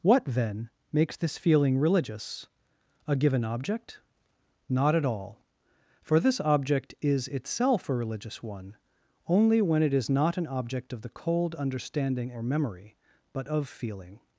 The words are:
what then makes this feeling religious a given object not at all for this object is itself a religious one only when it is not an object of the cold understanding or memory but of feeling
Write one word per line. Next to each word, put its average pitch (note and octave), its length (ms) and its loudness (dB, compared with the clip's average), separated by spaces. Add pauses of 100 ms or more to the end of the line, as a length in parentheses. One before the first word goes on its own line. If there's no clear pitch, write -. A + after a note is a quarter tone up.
what A#3+ 240 4
then A#2 440 -2 (220)
makes D3+ 260 2
this - 200 -4
feeling C#3+ 400 4
religious D3+ 720 -2 (600)
a D3 80 0
given C3 280 2
object B2+ 560 -6 (720)
not C3+ 260 2
at D#3 100 0
all G#2 340 -4 (640)
for D#3 180 2
this B3+ 200 2
object C#3+ 640 0
is C#3 260 0
itself A3+ 640 -2
a C#3 40 0
religious A2 480 -6
one G2+ 340 -10 (520)
only A3 340 4
when D#3+ 220 2
it C#3+ 100 2
is C3+ 160 0
not D3 280 2
an F3 100 -2
object B2+ 440 -6
of A2 120 -8
the - 60 -10
cold E3+ 480 -2
understanding C3 760 -2
or A#2 100 -8
memory A#2 540 -2 (360)
but C3+ 160 -6
of D3+ 200 -2
feeling G2 520 -8 (180)